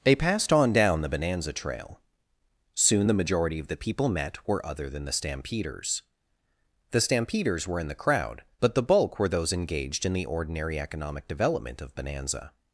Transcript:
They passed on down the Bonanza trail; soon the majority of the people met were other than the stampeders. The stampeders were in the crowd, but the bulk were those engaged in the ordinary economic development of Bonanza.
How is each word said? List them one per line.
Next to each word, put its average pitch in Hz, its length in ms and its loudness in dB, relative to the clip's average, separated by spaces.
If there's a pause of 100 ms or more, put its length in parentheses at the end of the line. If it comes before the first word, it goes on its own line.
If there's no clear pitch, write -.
They 135 120 8
passed 185 360 0
on 143 220 6
down 98 280 6
the 78 80 -2
Bonanza 80 440 -2
trail; - 460 -8 (720)
soon 104 360 4
the 110 60 4
majority 82 460 0
of 73 80 -10
the 80 80 -4
people 135 320 -2
met 73 400 -4
were 104 180 -2
other 71 240 -8
than 71 140 -6
the 69 80 -6
stampeders. 73 920 -6 (880)
The 117 100 4
stampeders 117 680 0
were 87 120 -2
in 80 80 -4
the 73 60 -6
crowd, 78 500 -2 (160)
but 120 140 2
the 131 80 2
bulk 147 380 4
were 98 80 4
those 85 240 0
engaged 80 540 -4
in 92 80 2
the 92 120 -2
ordinary 80 540 -4
economic 73 480 -8
development 67 540 -2
of 65 120 -14
Bonanza. 67 580 -8 (220)